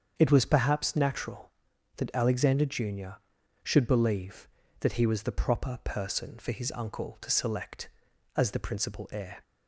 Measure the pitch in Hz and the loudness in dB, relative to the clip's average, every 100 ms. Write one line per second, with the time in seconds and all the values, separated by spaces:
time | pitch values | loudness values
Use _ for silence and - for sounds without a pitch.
0 | _ _ 156 139 - 139 131 147 - 151 | _ _ 6 6 6 2 2 0 0 0
1 | 139 127 - 107 - _ _ _ _ - | 0 0 -8 -10 -18 _ _ _ _ -6
2 | 135 - 120 123 135 135 143 - 107 98 | -4 2 2 4 4 4 0 -2 -4 -4
3 | 95 98 _ _ _ _ - 151 120 123 | -8 -14 _ _ _ _ 4 4 6 2
4 | 117 101 92 - - _ _ _ 127 - | 4 0 -6 -14 -20 _ _ _ -2 2
5 | 113 110 - - - 117 131 123 - - | 2 2 -2 0 0 0 -2 -4 -4 -4
6 | 98 - - 117 - - 123 - 110 - | -4 -4 -6 -8 -6 -4 -6 -4 -6 -6
7 | - - - - 120 104 - - - _ | -8 -8 -2 -2 0 -4 -6 -12 -16 _
8 | _ _ _ - 117 - - 101 - 104 | _ _ _ 0 0 0 -4 -4 -4 -6
9 | 98 107 92 - _ _ | -10 -10 -10 -14 _ _